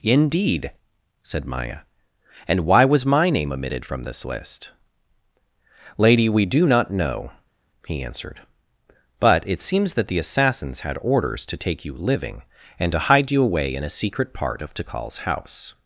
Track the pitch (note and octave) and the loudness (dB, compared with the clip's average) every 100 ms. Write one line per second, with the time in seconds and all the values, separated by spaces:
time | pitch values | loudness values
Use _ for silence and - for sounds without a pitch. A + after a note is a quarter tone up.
0 | G#2+ C3 D3+ D#3+ G3+ F#2 - - _ _ | 4 4 4 2 0 -2 -4 -12 _ _
1 | _ _ - C#2+ C2 B1+ A#1+ - _ _ | _ _ -6 -6 -4 -6 -8 -10 _ _
2 | _ _ _ - - F2+ D#2+ G2+ C3 C#3+ | _ _ _ -18 0 0 6 6 6 4
3 | C3 C#3+ F3+ A#2+ D2 C2+ C2 B1+ - C2+ | 4 2 2 0 -2 -4 -4 -6 -6 -8
4 | B1 A#1+ C#2 A#1+ - - - _ _ _ | -6 -8 -8 -8 -6 -6 -8 _ _ _
5 | _ _ _ _ _ _ _ _ - - | _ _ _ _ _ _ _ _ -16 2
6 | A2 A#2+ A2+ G#2+ F#2+ C3+ E3+ A#2+ - F#2+ | 6 6 4 2 2 2 4 4 2 -2
7 | D2+ A1 G#1 - _ _ _ _ - D2+ | -2 -4 -10 -16 _ _ _ _ -8 -8
8 | B1 - - - - _ _ _ _ _ | -6 -8 -10 -14 -20 _ _ _ _ _
9 | _ _ A#2 E2+ F#2+ F2+ - F#3+ G3+ - | _ _ 4 4 2 -2 0 0 0 -2
10 | G#2+ F2 - - C3+ B2 C#2 C2 D2+ C#2+ | -2 -2 0 2 2 0 -6 -6 -6 -4
11 | A2+ C3 C2+ A1+ - - - D#2+ - C2+ | 0 0 0 -6 -8 -6 -4 -4 -8 -6
12 | F#2+ B2 B1 G#1 - _ - _ F2 - | -2 -2 -4 -12 -20 _ -20 _ -2 0
13 | - C#3 C3+ C#3 B2 E2+ C#2 C2 D2+ - | 4 4 4 0 0 0 -4 -6 -6 -4
14 | G#2 - - - C2+ A1+ D2+ - - A#1 | -4 -4 -8 -6 -6 -6 -10 -10 -8 -8
15 | A1+ - - - - - - - | -8 -8 -6 -8 -6 -6 -6 -10